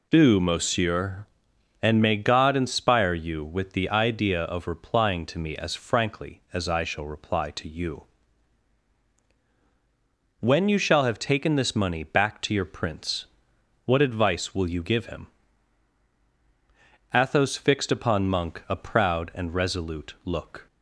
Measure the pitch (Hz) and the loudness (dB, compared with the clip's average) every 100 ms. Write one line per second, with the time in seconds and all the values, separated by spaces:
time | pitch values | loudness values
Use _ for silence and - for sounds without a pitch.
0 | _ 160 143 101 87 85 - - 87 87 | _ 6 8 6 4 0 -2 -2 0 0
1 | 98 95 107 _ _ _ _ _ 107 110 | -4 -8 -16 _ _ _ _ _ 2 4
2 | 110 104 104 123 135 135 127 - - 120 | 2 2 2 4 4 2 -2 -2 2 4
3 | 92 85 82 80 76 90 95 95 90 104 | 2 0 -4 -6 -4 -6 -4 -4 0 0
4 | 117 110 104 87 82 87 87 82 - 117 | 0 0 0 0 -2 -6 -6 -10 -2 0
5 | 110 87 82 - 80 73 80 - - 123 | 2 -2 -6 -8 -8 -8 -8 -10 -2 0
6 | 110 - - - _ 92 87 82 80 - | 0 -6 -16 -16 _ -6 -2 -2 -4 -8
7 | 73 76 - 85 76 - 82 80 85 71 | -10 -12 -4 -4 -4 -10 -12 -8 -8 -8
8 | _ _ _ _ _ _ _ _ _ _ | _ _ _ _ _ _ _ _ _ _
9 | _ _ _ _ _ _ _ _ _ _ | _ _ _ _ _ _ _ _ _ _
10 | _ _ _ _ 110 143 202 202 - 156 | _ _ _ _ 2 2 4 2 4 4
11 | 127 104 - 139 160 143 123 107 95 82 | 2 -2 -2 0 2 0 0 0 -2 -4
12 | 78 95 104 - - 104 90 - 85 78 | 0 2 2 -2 -4 -2 -2 -6 -8 -6
13 | - - - _ _ _ _ _ - 131 | -10 -10 -12 _ _ _ _ _ 0 2
14 | 143 110 104 82 - 95 90 87 82 113 | 2 2 2 2 -4 -2 -2 -2 0 -2
15 | - 73 - _ _ _ _ _ _ _ | -2 -16 -18 _ _ _ _ _ _ _
16 | _ _ _ _ _ _ _ _ _ _ | _ _ _ _ _ _ _ _ _ _
17 | _ 123 131 151 135 - - 135 - 127 | _ 0 2 2 0 0 0 0 0 -2
18 | 120 101 95 92 85 - - 95 - 117 | 0 2 2 0 -4 -10 -8 -8 0 2
19 | 95 85 82 - 87 87 92 92 82 78 | 2 0 -6 -8 -4 -2 -2 -4 -6 -10
20 | 73 - - 82 - - - _ | -12 -14 -6 -6 -6 -20 -20 _